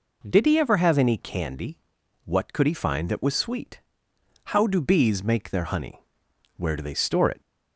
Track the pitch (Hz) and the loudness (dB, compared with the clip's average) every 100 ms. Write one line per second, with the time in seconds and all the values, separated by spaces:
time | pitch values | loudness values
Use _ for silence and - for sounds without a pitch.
0 | _ _ 104 180 269 311 262 196 175 143 | _ _ 2 2 4 2 2 2 4 4
1 | 123 110 - 95 78 67 85 - _ _ | 2 0 -4 -6 -6 -6 -10 -12 _ _
2 | _ _ - 92 - - 143 165 80 71 | _ _ -2 -2 -2 0 0 0 -2 -2
3 | 85 107 139 - - 247 - - _ _ | -2 -2 -2 -2 -4 -6 -8 -18 _ _
4 | _ _ _ _ - 208 220 185 139 190 | _ _ _ _ -2 0 2 0 2 4
5 | 117 98 101 117 - 92 85 87 64 - | 4 2 0 -2 -2 -6 -2 -4 -6 -14
6 | _ _ _ _ _ - - 151 143 - | _ _ _ _ _ -6 -4 -2 -4 -6
7 | - 175 156 - _ _ _ | -2 2 0 0 _ _ _